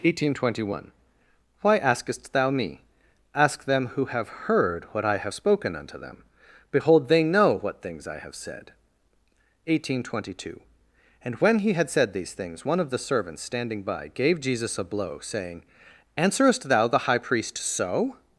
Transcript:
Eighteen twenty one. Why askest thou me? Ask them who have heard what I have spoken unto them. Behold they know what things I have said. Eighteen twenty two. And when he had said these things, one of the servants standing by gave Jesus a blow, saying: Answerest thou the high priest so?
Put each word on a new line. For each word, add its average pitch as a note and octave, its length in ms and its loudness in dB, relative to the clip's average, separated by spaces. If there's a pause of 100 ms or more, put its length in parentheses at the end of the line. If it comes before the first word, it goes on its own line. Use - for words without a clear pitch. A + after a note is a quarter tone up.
Eighteen D#3 300 2
twenty A2 380 -2
one. - 240 -6 (680)
Why G#3 160 6
askest - 540 0
thou C3+ 200 2
me? A2+ 320 -4 (520)
Ask C#3+ 300 2
them C3+ 300 2
who C3+ 100 0
have A#2 240 -4
heard G2 640 0
what G#2+ 120 -2
I G#2 120 2
have G2+ 180 -6
spoken G3 420 0
unto D2 240 -12
them. C2 260 -16 (460)
Behold D3 380 6
they E3 160 6
know E3 380 4
what G2 200 -6
things E2 240 -10
I D#2 120 -8
have D2 180 -14
said. - 360 -14 (920)
Eighteen D3 360 -2
twenty G2+ 340 -6
two. - 240 -14 (640)
And A#2+ 120 -6
when G#3+ 240 4
he G#3 120 2
had D#3 180 0
said A#2 220 2
these F#2 220 -6
things, E2+ 320 -10
one D#3+ 160 0
of C#3 100 -4
the B2 80 -2
servants F#2+ 420 -4
standing A2+ 420 -6
by D#2+ 260 -6
gave D3 320 0
Jesus A#2+ 360 -4
a G#2+ 60 -4
blow, F2+ 380 -6
saying: F2 420 -10 (540)
Answerest G3+ 500 2
thou A#2+ 220 4
the C#3 180 2
high A#2+ 120 4
priest - 380 -2
so? B2 600 -2 (220)